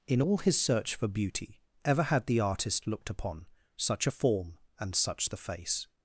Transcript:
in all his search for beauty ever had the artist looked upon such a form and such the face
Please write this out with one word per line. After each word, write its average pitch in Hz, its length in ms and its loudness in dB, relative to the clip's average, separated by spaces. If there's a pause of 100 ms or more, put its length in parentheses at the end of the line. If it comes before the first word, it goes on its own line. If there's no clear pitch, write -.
in 127 140 4
all 190 180 4
his - 220 2
search - 360 0
for 117 120 -2
beauty 101 540 -4 (220)
ever 147 200 2
had 139 220 2
the 117 140 2
artist 98 480 -2
looked 107 220 -4
upon 85 380 -6 (280)
such - 320 0
a 139 40 4
form 95 480 0 (220)
and 95 160 -6
such - 340 -2
the - 80 -8
face - 500 -8 (160)